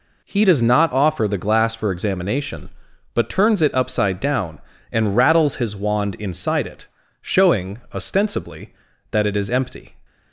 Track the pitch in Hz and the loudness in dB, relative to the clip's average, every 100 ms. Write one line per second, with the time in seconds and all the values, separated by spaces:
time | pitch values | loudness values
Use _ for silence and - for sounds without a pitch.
0 | _ _ _ 196 202 143 117 127 160 131 | _ _ _ 2 4 4 4 2 2 2
1 | 151 - 107 98 101 110 113 - 104 90 | 2 2 -2 0 0 2 0 0 -4 -2
2 | 104 92 90 127 - 82 - - - - | -2 -2 -2 -4 -4 -10 -10 -14 -20 -20
3 | _ - 113 - 214 202 151 131 127 - | _ -2 0 2 2 4 2 2 -2 0
4 | 101 95 143 135 85 78 - _ _ 113 | 0 0 -2 -2 -4 -8 -20 _ _ 0
5 | 110 101 131 160 151 - 113 101 104 104 | 2 4 4 4 2 0 -4 -2 -2 0
6 | 101 92 101 87 - 156 98 - - _ | -2 -4 -6 -4 -2 -4 -4 -12 -20 _
7 | _ _ - - 190 110 92 107 - 98 | _ _ -2 2 4 2 -2 -10 -10 -6
8 | - - 208 - 85 80 92 _ _ _ | -2 0 0 -2 -6 -12 -14 _ _ _
9 | _ 107 104 101 98 123 127 - - - | _ 0 0 0 0 -2 -2 -8 -16 -20
10 | - _ _ | -20 _ _